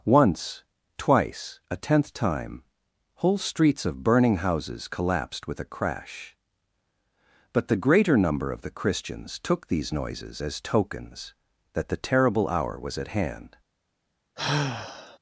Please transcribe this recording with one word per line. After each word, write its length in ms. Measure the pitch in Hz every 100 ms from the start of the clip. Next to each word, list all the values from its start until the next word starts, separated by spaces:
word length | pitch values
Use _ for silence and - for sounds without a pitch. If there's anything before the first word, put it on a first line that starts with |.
Once, 600 | - 139 120 78 - - _ _ _ -
twice, 640 | - 127 65 - - - _
a 80 | 90
tenth 340 | - 151 143
time. 520 | - 104 73 57 62 _ _ _ _ _ _
Whole 200 | 175 196
streets 480 | - - 156 -
of 160 | - 65
burning 360 | 67 123 123 95
houses 500 | 92 82 69 58 -
collapsed 600 | - 90 87 62 - -
with 120 | 73
a 60 |
crash. 680 | 69 - 92 67 - - - _ _ _ _ _ _ _ _ _ _ _ _
But 140 | 120 -
the 80 |
greater 420 | 104 127 180 - 131
number 340 | 87 71 67
of 120 | 60
the 80 | 78
Christians 640 | - 107 87 - 58 55 -
took 300 | - - -
these 260 | 85 64
noises 480 | 76 60 - 55 57
as 220 | 73 -
tokens 720 | - 113 98 60 58 - - _ _ _ _
that 160 | - -
the 80 | 87
terrible 500 | - 131 131 107 98
hour 320 | 85 62 52
was 180 | 67 71
at 100 | 69
hand. 500 | 104 78 55 - _ _ _ _ _ _ _ _ - 123 147 143 113 101 - - -